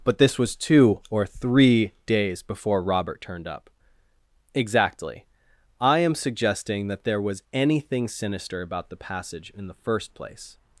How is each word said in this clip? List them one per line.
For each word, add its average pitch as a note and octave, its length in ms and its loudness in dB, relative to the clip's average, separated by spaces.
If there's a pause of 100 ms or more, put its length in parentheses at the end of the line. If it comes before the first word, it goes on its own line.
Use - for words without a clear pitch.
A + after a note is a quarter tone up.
"But B2 140 0
this - 220 4
was A#2+ 160 0
two C3 540 6
or G#2 160 -2
three B2 680 4 (120)
days G2+ 380 -2
before G2+ 400 -2
Robert F2+ 380 -2
turned E2+ 260 -12
up." D#2 220 -14 (840)
"Exactly. G#2+ 720 -2 (540)
I C#3 200 4
am E3+ 160 2
suggesting G#2+ 720 -4
that G2+ 160 -6
there G#2+ 180 -2
was G2+ 300 -4
anything C3+ 560 -2
sinister G2 540 -8
about F2 280 -10
the F2+ 60 -14
passage F2+ 600 -12
in G2 120 -14
the F#2 60 -16
first - 400 -6
place. - 440 -18 (240)